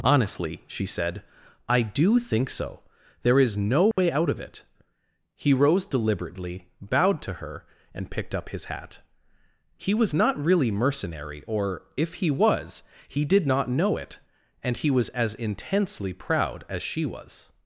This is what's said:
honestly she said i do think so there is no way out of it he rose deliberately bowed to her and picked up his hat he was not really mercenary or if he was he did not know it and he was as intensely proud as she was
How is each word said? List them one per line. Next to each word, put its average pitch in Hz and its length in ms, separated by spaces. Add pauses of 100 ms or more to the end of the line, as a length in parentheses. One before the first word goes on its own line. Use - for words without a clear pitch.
honestly 98 600
she - 200
said 87 360 (480)
i 123 140
do 170 340
think 127 320
so - 320 (400)
there 123 180
is 117 180
no 120 300
way 185 240
out 156 180
of 117 100
it - 240 (720)
he 143 180
rose 147 320
deliberately 92 840 (100)
bowed 147 440
to 95 100
her 76 320 (280)
and - 180
picked - 220
up 92 160
his - 160
hat 78 360 (760)
he - 180
was 220 200
not 202 300
really 151 280
mercenary 82 760
or 101 360 (140)
if 165 180
he 165 160
was 135 520 (240)
he 147 180
did 170 220
not 135 220
know 147 280
it 69 220 (440)
and 123 140
he 147 140
was 127 180
as 113 240
intensely 110 800
proud 90 560
as 95 140
she - 200
was - 480 (140)